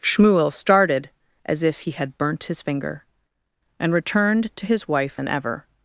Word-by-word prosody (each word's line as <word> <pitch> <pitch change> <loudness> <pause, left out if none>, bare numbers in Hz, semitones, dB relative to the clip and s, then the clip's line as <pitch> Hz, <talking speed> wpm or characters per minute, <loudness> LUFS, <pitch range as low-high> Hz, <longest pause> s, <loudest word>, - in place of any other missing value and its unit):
Shmuel 205 -7 +5
started 190 -9 +3 0.3
as 150 +1 -2
if 160 -2 0
he 170 - -6
had 135 -2 -7
burnt 150 +1 -2
his 170 -2 -5
finger, 140 -2 -6 0.7
and 170 0 0
returned 210 +6 +1
to 190 +1 -8
his 220 +1 -1
wife 140 -2 -2
than - - -6
ever. 125 -6 -4
165 Hz, 165 wpm, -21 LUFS, 145-195 Hz, 0.7 s, Shmuel